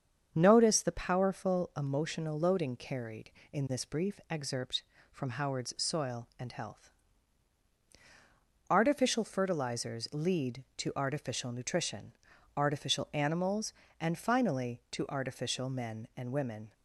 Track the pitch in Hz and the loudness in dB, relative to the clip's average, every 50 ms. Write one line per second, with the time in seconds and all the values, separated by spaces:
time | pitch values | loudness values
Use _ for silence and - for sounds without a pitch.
0 | _ _ _ _ _ _ _ 160 170 196 220 233 226 220 208 - - 175 - - | _ _ _ _ _ _ _ 6 8 10 10 10 10 8 6 4 0 -2 -4 -2
1 | - - 180 185 196 190 185 - - 190 185 180 175 - _ 151 143 139 139 143 | -2 0 2 2 2 2 0 -2 -2 0 0 0 -2 -4 _ -4 -2 0 0 0
2 | 156 147 - - 160 156 151 151 165 180 190 185 160 131 123 - - - 143 127 | 0 -2 -4 -4 -4 -4 -2 0 2 2 2 2 0 -2 -4 -6 -6 -6 -6 -6
3 | 117 113 110 110 117 - _ - - _ - 151 139 131 131 120 - _ - 151 | -6 -8 -10 -12 -14 -16 _ -20 -20 _ -4 -4 -2 -2 -2 -4 -4 _ -4 -2
4 | 180 202 - - - _ 165 156 143 - - 127 127 _ - - _ _ _ - | -2 -2 -4 -8 -10 _ -8 -6 -6 -4 -4 -4 -4 _ -6 -8 _ _ _ -20
5 | - _ _ - 143 131 117 135 147 139 135 127 120 - - - - - - 160 | -20 _ _ -6 -6 -6 -4 -2 -2 -2 -2 -4 -4 -6 -6 -4 -4 -2 -2 -2
6 | 143 127 120 120 113 _ _ - 127 120 - - 117 101 - - - - _ _ | -2 -2 -4 -6 -10 _ _ -10 -10 -10 -8 -8 -10 -10 -10 -16 -20 -20 _ _
7 | _ _ _ _ _ _ _ _ _ _ _ _ _ _ _ _ _ _ - - | _ _ _ _ _ _ _ _ _ _ _ _ _ _ _ _ _ _ -20 -20
8 | - - - - - _ _ _ _ _ _ _ _ _ 170 190 226 285 277 - | -20 -20 -20 -20 -20 _ _ _ _ _ _ _ _ _ 4 6 6 6 4 4
9 | 254 247 - 233 202 - - 196 190 190 180 151 131 123 120 117 - 120 117 117 | 2 2 2 -2 -2 -2 -2 -2 0 0 0 -2 -2 -2 -2 -4 -4 -6 -6 -8
10 | 117 - - 151 156 185 190 165 135 127 120 135 131 _ _ - - 151 - - | -8 -6 -6 -2 0 2 2 2 0 -2 -4 -8 -14 _ _ -6 -6 -4 -2 -2
11 | 139 135 139 147 _ - 117 - - 123 120 123 123 - - 175 - - - 101 | -2 -2 -2 -4 _ -6 -6 -4 -4 -6 -6 -6 -6 -2 -2 0 -2 -2 -6 -8
12 | 104 110 - _ _ - - - _ _ _ 143 143 147 147 143 - 139 - - | -12 -16 -20 _ _ -20 -20 -20 _ _ _ 2 2 2 2 0 0 -2 0 0
13 | - - - 151 143 147 165 175 180 185 202 214 220 - - - - _ _ _ | 0 -2 0 0 2 2 2 0 0 0 0 -2 -2 -6 -10 -12 -20 _ _ _
14 | 160 165 170 - - - 240 262 247 196 139 131 123 123 120 - _ _ - - | -2 -2 -2 0 0 2 2 4 4 2 2 0 -2 -4 -6 -8 _ _ -6 -4
15 | - - 147 139 131 131 - - 127 117 - - 127 131 131 127 120 113 110 110 | -4 -2 -2 -4 -4 -4 -4 -4 -4 -4 -2 -2 -2 -4 -4 -4 -4 -6 -6 -8
16 | 113 - _ - 127 123 123 147 139 120 110 107 107 107 _ _ | -10 -12 _ -8 -6 -2 -2 -2 -2 -2 -6 -8 -12 -16 _ _